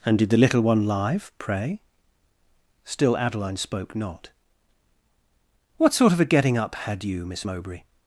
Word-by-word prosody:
And 110 -2 +3
did 110 0 +1
the 115 - +4
little 125 0 +5
one 110 -2 +3
live, 105 - -2
pray?" 110 - -5 1.0
Still 130 -5 +1
Adeline 105 -6 -4
spoke 95 +1 -7
not." 105 -7 -9 1.5
What 315 -2 +4
sort 235 -6 +6
of 175 - +1
a - - +6
getting 140 -7 +3
up 110 - -4
had 105 -2 -7
you, 90 -3 -6
Miss 90 +3 -8
Mowbray 90 -3 -9
110 Hz, 155 wpm, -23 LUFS, 95-130 Hz, 1.5 s, sort